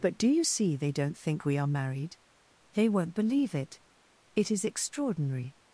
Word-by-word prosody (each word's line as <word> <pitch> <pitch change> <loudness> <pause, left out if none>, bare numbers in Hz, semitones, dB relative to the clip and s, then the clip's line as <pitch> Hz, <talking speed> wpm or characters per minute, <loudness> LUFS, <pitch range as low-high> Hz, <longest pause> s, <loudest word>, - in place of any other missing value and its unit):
"But 185 -3 +1
do 225 - +4
you 310 +6 +5
see 200 - +2
they 145 +1 -1
don't 145 +3 -2
think 155 -1 -3
we 145 -1 +1
are 140 - 0
married? 140 +2 -3 0.6
They 220 +1 +4
won't 185 -6 +1
believe 225 - +2
it! 140 -2 -5 0.5
It 210 0 +2
is 215 -1 +1
extraordinary!" 150 - -2
170 Hz, 180 wpm, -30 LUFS, 145-220 Hz, 0.6 s, you